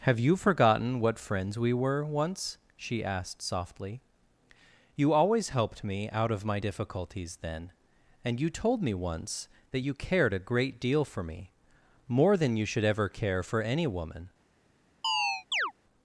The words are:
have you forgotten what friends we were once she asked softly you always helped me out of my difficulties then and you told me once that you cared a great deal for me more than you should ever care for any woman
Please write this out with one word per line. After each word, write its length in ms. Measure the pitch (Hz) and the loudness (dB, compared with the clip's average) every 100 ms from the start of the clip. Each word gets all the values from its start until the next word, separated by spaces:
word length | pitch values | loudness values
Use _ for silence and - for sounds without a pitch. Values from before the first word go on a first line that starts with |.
have 140 | - 117 | 2 4
you 160 | 123 | 4
forgotten 640 | 185 214 156 117 110 117 127 | 4 2 6 6 6 0 2
what 200 | 113 110 | 0 0
friends 400 | - 98 95 107 | -2 -2 -2 0
we 140 | 120 | 0
were 300 | 123 131 139 | 2 0 0
once 540 | 151 147 160 190 - - _ | -2 -2 -2 -4 -8 -10 _
she 280 | _ - 117 | _ -6 -4
asked 360 | 92 95 90 - | -2 -4 -6 -10
softly 600 | - 95 87 - 98 120 _ _ _ _ _ - _ _ _ | -6 -4 -6 -10 -12 -12 _ _ _ _ _ -20 _ _ _
you 180 | - 143 | 0 4
always 360 | 151 180 226 190 | 6 6 2 0
helped 340 | 131 107 - | 0 0 -2
me 260 | 104 98 107 | -6 -4 -2
out 220 | 110 113 | 0 0
of 120 | 104 | 0
my 160 | 107 101 | -2 -2
difficulties 840 | 104 - 104 95 87 101 85 - | -2 -4 -6 -6 -8 -8 -10 -8
then 320 | 82 80 87 _ _ _ _ _ | -8 -8 -10 _ _ _ _ _
and 160 | 120 120 | -4 -2
you 100 | 165 | -2
told 320 | - 220 247 | 0 0 0
me 140 | 147 | 0
once 540 | 92 90 82 - - - - _ | 0 -2 -4 -6 -10 -12 -20 _
that 80 | 135 | -4
you 160 | 135 | -4
cared 400 | 135 - 185 127 | -6 -2 2 2
a 140 | 95 95 | 0 0
great 300 | 120 135 110 | 0 0 -2
deal 280 | 123 147 143 | 0 0 0
for 160 | - | -6
me 280 | 85 85 95 _ _ _ _ _ - | -8 -10 -16 _ _ _ _ _ -2
more 280 | 120 175 202 | 4 6 6
than 200 | 143 110 | 4 2
you 100 | 107 | 0
should 180 | 123 | 2
ever 240 | 107 104 101 | 2 2 -2
care 340 | - 104 92 | 0 0 0
for 200 | 87 113 | 0 -2
any 240 | 110 139 160 | 0 0 0
woman 420 | 90 82 82 90 _ _ _ _ _ _ _ 932 960 855 784 - - 1047 - _ _ | -2 -6 -10 -16 _ _ _ _ _ _ _ -4 -2 -2 -4 -4 -2 -2 -6 _ _